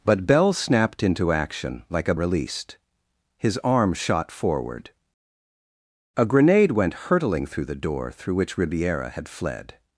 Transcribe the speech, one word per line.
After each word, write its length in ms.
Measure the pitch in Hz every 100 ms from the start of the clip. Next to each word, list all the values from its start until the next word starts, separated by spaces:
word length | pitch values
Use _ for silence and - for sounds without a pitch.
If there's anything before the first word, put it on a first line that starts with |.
But 220 | - 101
Bell 260 | 92 143 196
snapped 520 | 185 - 117 110 -
into 280 | 101 85 85
action 520 | 78 76 - 65 62 -
like 180 | 85 82
a 80 |
released. 640 | 82 87 90 62 - - - _ _ _ _ _ _
His 220 | 117 92
arm 300 | - 127 101
shot 380 | 85 - 85 80
forward. 600 | - 95 73 60 60 - _ _ _ _ _ _ _ _ _ _ _ _ -
A 80 |
grenade 460 | 113 135 151 208 196
went 380 | 107 90 - -
hurtling 380 | 180 139 80 69
through 200 | - 73
the 80 |
door 360 | 69 78 69 62
through 240 | - -
which 220 | 92 92 -
Ribiera 540 | 85 82 87 78 62
had 180 | - 73
fled. 500 | - 80 57 - _ _